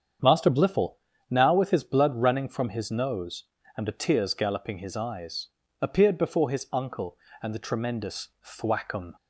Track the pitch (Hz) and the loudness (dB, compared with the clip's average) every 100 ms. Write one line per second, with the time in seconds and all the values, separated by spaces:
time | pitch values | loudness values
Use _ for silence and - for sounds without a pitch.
0 | _ _ 127 160 170 131 185 - 87 _ | _ _ 4 6 4 4 2 2 -4 _
1 | _ _ _ 127 131 180 190 165 - 135 | _ _ _ 4 4 4 4 2 2 2
2 | 147 120 123 135 135 - 123 110 107 113 | 2 4 2 2 -4 -4 -4 -4 -4 -2
3 | 135 107 87 - _ _ _ - 107 - | -2 -4 -6 -10 _ _ _ -6 -6 -4
4 | - 135 95 - 104 101 - 95 95 107 | 2 2 2 -2 -2 -2 -6 -8 -8 -6
5 | 120 98 85 - - _ _ _ 139 - | -6 -8 -10 -12 -14 _ _ _ -4 4
6 | 208 175 170 175 135 131 - 135 131 - | 4 4 0 0 0 -2 -4 -4 -4 -6
7 | 90 _ _ - 113 107 - 113 120 120 | -8 _ _ -10 -8 -8 -4 -4 -2 -4
8 | 101 - - _ - - 110 107 - 104 | -6 -10 -14 _ -20 -6 -2 -2 -2 -8
9 | 87 - | -10 -16